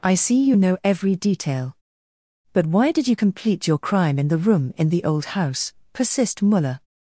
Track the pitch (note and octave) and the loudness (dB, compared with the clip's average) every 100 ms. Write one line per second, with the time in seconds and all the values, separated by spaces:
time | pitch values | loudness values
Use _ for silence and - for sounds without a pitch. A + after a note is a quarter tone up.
0 | F#3 F#3 - B3 C4+ G#3+ F#3 F#3 G3+ F#3 | 2 0 2 2 4 4 2 2 0 0
1 | G3 F#3 G3+ F#3 D3+ C3 B2+ - _ _ | -2 0 -2 -2 -4 -4 -6 -12 _ _
2 | _ _ _ _ _ F3+ D#3+ F#3 C#4 D#4+ | _ _ _ _ _ -2 2 2 2 0
3 | B3+ A3+ G3+ - A3 F#3 - D3+ - G3 | 0 2 0 0 -2 -2 0 -2 0 0
4 | E3 C#3 D3 E3 G3 F#3+ B2+ - D#3+ F3 | 2 0 0 0 2 2 0 -2 0 0
5 | - D3+ - G3 D3+ C3 - - - - | 0 -2 -4 -4 -4 -4 -10 -12 -20 -6
6 | B3+ - A#3 - G3+ G#3 C#3 C3 _ _ | -4 -2 -2 0 2 2 0 -6 _ _